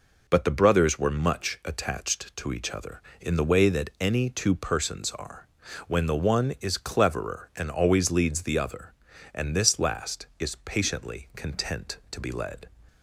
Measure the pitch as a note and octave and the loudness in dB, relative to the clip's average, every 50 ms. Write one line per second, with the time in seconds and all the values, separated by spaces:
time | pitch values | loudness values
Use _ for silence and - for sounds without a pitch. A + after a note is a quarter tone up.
0 | _ _ _ _ _ _ - E2+ - D2 D2 C#2 G2 G#2 G#2 F#2 E2 D#2 - - | _ _ _ _ _ _ 2 4 4 0 2 6 6 8 8 6 4 4 2 0
1 | C#2 D2 D2 D2 D#2 F2 D#2 - - - - - - - - - - - C#2 - | -2 -2 0 0 0 0 0 0 -6 -8 -8 -6 -10 -10 -10 -6 -8 -8 -8 -6
2 | - - - - - - _ - - D2 B1+ A#1 B1 - - G#1 - - - - | -6 -6 -6 -6 -6 -16 _ -10 -8 -8 -8 -6 -8 -8 -10 -10 -12 -14 -16 -16
3 | _ - - _ - F2 E2+ D#2+ D2+ D#2 F2 F#2 G2 G2+ F2+ D2 C#2 - _ _ | _ -20 -20 _ -4 -2 0 0 2 4 6 6 6 6 4 0 -4 -6 _ _
4 | F#2 G2 A2+ B2 B2+ B2+ - - - G2+ F#2 - - - - D#2 - - - G1+ | -2 0 0 0 0 -2 -4 -2 0 0 0 0 0 -2 -2 -2 -2 -4 -6 -8
5 | - - - - - - - - - _ _ _ _ - - - - - D#2+ F2 | -10 -10 -10 -10 -14 -14 -16 -18 -20 _ _ _ _ -16 -16 -16 -6 0 0 2
6 | E2 D#2 D2+ D2+ E2+ G#2+ A2 A#2 B2 C3+ C#3+ - - G2 F2+ - _ - - B2 | 2 2 0 2 4 4 4 4 2 0 -4 -4 -4 -4 -4 -4 _ -2 2 4
7 | G#2+ F2+ D2+ A#1+ G1+ G#1+ G1+ - - _ _ - E2+ D2+ - - F2 F2 F#2+ F#2+ | 4 4 2 -2 -6 -6 -10 -12 -14 _ _ -6 -6 -4 0 2 4 6 6 4
8 | F2+ E2+ E2+ F2+ F2 E2 D2+ E2+ - - D#2 D#2 C#2 - - - - - _ _ | 4 2 2 2 2 2 0 -4 -4 -2 -2 -2 -2 -4 -8 -14 -16 -20 _ _
9 | _ _ - - - - - - D2+ D2 D2+ F2+ - - - - - D2+ A1 - | _ _ -20 -20 -20 -14 -8 -6 -6 -2 0 2 2 2 2 2 0 0 0 -4
10 | - - - - - _ _ _ D#2+ D2+ - _ _ - - A2 G#2 - - - | -8 -10 -12 -12 -14 _ _ _ -6 -6 -6 _ _ -4 -2 -2 0 0 -4 -6
11 | - A#1+ A#1 - - _ - - - D#2 C#2+ - - - - A1+ - - - - | -8 -10 -12 -12 -14 _ -16 -10 -10 -8 -6 -6 -4 -4 -6 -6 -6 -12 -16 -16
12 | _ _ - - - B1+ A#1+ A#1+ G#1+ G1+ G1+ - - - - - - - _ _ | _ _ -12 -8 -8 -6 -6 -6 -6 -8 -8 -14 -16 -20 -20 -20 -20 -20 _ _